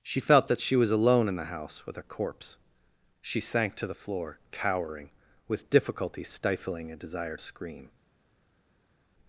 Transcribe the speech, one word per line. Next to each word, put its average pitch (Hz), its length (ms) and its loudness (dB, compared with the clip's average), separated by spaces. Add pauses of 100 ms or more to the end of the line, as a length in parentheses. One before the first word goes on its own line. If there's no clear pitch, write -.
She - 180 -4
felt 135 280 6
that 123 140 0
she - 140 2
was 120 160 6
alone 113 360 6
in 95 80 -2
the 82 100 -4
house 78 400 -10
with - 120 -10
a 90 40 -12
corpse. - 560 -8 (640)
She - 200 -4
sank 110 340 -2
to - 120 -6
the 90 140 -10
floor, 87 380 -6 (120)
cowering; 78 600 -2 (360)
with - 220 -6
difficulty 101 540 2
stifling 87 680 -4
a 80 40 -12
desire 80 440 -8
scream. 73 500 -12 (1400)